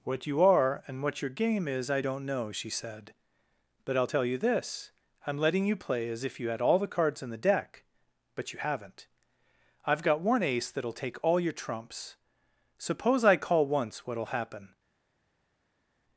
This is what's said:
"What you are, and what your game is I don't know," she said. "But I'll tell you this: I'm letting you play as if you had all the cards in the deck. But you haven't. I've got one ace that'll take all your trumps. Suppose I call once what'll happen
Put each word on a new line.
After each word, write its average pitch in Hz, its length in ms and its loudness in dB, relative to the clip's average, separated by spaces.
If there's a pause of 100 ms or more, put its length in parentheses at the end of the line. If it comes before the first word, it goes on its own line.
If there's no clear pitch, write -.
"What 131 220 -4
you 147 160 0
are, 151 460 6
and 131 160 -8
what 143 180 -2
your 139 80 -2
game 208 380 0
is 131 240 -2
I 139 100 2
don't 135 260 -4
know," 123 280 -4
she - 160 -8
said. 107 460 -10 (720)
"But 131 120 0
I'll 127 100 4
tell 127 220 0
you 127 100 0
this: 208 560 -2 (340)
I'm 143 120 -4
letting 160 260 2
you 208 100 2
play 120 360 -2
as 117 120 -6
if 131 160 -6
you 117 120 -2
had 113 100 -4
all 143 180 4
the 196 80 0
cards 160 360 0
in 127 80 -8
the 113 80 -8
deck. 170 480 0 (480)
But - 180 -8
you - 60 -14
haven't. 107 480 -6 (800)
I've 151 160 2
got 160 180 4
one 220 220 2
ace 127 280 0
that'll 120 220 -4
take - 320 -6
all 170 160 4
your 165 140 0
trumps. - 600 -10 (600)
Suppose 226 480 0
I 196 120 8
call 156 320 2
once 131 360 -2
what'll 113 300 -4
happen 107 400 -8 (1400)